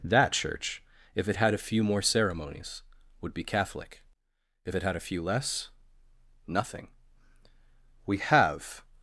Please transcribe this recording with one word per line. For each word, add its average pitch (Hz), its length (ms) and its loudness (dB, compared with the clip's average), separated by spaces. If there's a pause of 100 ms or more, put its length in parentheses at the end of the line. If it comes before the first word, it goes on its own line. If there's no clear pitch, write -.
That 117 280 6
Church, - 500 -4 (320)
if 101 160 0
it 98 60 0
had 110 180 4
a - 140 -4
few 110 160 2
more 101 180 2
ceremonies, 82 800 -2 (400)
would 78 140 -8
be - 80 -4
Catholic. - 600 -4 (640)
If - 100 -6
it 92 100 -2
had 95 120 0
a 82 100 -8
few 90 160 -4
less, 101 480 -4 (800)
nothing. 95 420 -4 (1160)
We 101 140 0
have - 640 2 (200)